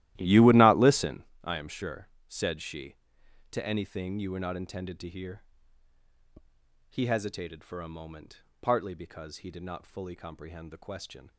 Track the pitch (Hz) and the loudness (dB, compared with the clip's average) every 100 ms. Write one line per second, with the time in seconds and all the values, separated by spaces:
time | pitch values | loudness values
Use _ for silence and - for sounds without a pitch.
0 | _ - 90 104 117 117 113 85 131 - | _ -6 6 10 10 10 10 8 4 4
1 | 76 58 - - - 82 73 - 90 69 | -4 -8 -18 -18 -10 -10 -10 -10 -10 -10
2 | - - _ - 95 78 - 76 69 - | -18 -20 _ -6 -6 -6 -10 -12 -14 -18
3 | _ _ - - - - 104 107 98 95 | _ _ -20 -20 -12 -8 -4 -4 -4 -8
4 | 92 101 95 92 90 92 92 95 92 85 | -6 -6 -6 -6 -6 -6 -8 -10 -10 -10
5 | 87 92 92 101 - _ _ _ _ _ | -12 -10 -12 -14 -20 _ _ _ _ _
6 | _ _ _ - _ _ _ _ _ - | _ _ _ -20 _ _ _ _ _ -6
7 | 120 113 101 98 87 78 - 90 82 80 | -2 -2 -2 -8 -12 -12 -12 -12 -10 -12
8 | 80 78 - - _ _ - 123 95 85 | -14 -16 -18 -20 _ _ 0 0 0 -12
9 | 85 - 78 - 92 85 90 85 - - | -14 -14 -14 -14 -14 -12 -10 -12 -12 -12
10 | 92 87 85 78 78 82 80 80 - 95 | -10 -12 -14 -14 -14 -14 -16 -16 -14 -14
11 | - - 64 | -14 -18 -20